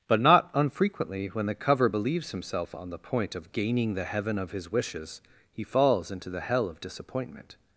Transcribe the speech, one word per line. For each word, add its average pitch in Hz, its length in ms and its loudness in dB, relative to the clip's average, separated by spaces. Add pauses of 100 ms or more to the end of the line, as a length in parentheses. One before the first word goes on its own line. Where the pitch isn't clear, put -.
But 110 120 6
not 151 340 6
unfrequently 135 720 0
when 104 180 -4
the 101 100 0
cover 127 320 4
believes 113 460 0
himself 90 420 -6
on 90 160 -10
the 85 80 -8
point - 380 -2
of 85 160 -10
gaining 113 420 0
the 90 120 -2
heaven 104 320 -2
of 92 140 -4
his 90 200 -6
wishes, 85 500 -4 (300)
he 110 120 -10
falls 127 480 2
into 92 200 -8
the 90 100 -6
hell 110 300 0
of 80 100 -14
disappointment. - 800 -10 (180)